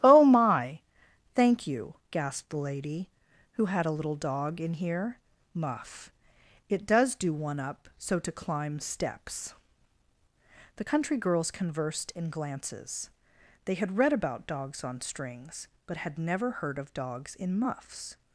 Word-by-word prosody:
"Oh, 285 +4 +14
my! 210 - +7 0.6
Thank 245 -4 +6
you," 135 0 -5 0.2
gasped 145 -5 -3
the 155 - -5
lady 150 +5 -5 0.4
who 225 -3 +2
had 185 -4 +1
a 160 - +2
little 155 0 -2
dog 145 +3 -3
in 165 +1 -2
here 180 +8 -3 0.4
muff. - - -6 0.6
"It 200 -1 -1
does 245 +4 +6
do 175 -7 0
one 150 -1 -4
up 140 +1 -7
so 185 -3 0
to 170 - -4
climb 150 -2 -4
steps!" 145 - -5 1.2
The - - -5
country 300 0 +1
girls 175 -8 +2
conversed 160 -4 -3
in 170 -2 -5
glances. 150 -4 -6 0.6
They 190 - -1
had 200 -1 -2
read 270 +5 +6
about 185 - -1
dogs 140 -3 -6
on 125 -1 -6
strings, 130 +1 -8 0.2
but 175 - -6
had 155 -1 -6
never 180 +9 0
heard 145 - -5
of 140 0 -8
dogs 130 0 -7
in 185 0 -2
muffs. 250 +2 -4
165 Hz, 145 wpm, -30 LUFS, 145-200 Hz, 1.2 s, Oh